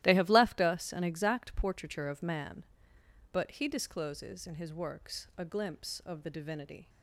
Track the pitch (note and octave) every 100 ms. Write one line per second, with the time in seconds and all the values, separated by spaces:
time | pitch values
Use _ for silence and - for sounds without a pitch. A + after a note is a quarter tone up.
0 | - F#3 F3 A3 A#3 - E3+ E3+ - -
1 | F3 E3 G#3 B3 - - G3 F#3 D3+ -
2 | C#3+ C#3+ E3+ D#3+ C#3+ - - - - -
3 | - - - F3+ D#3+ - C#4+ C#4+ - -
4 | D3+ C#3+ - F3+ F#3 D3+ E3 D#3 D#3+ D3+
5 | - - - - E3+ G3+ G3+ D3+ - -
6 | - D#3+ D#3 D#3 D3 D#3 C#3 D3+ - _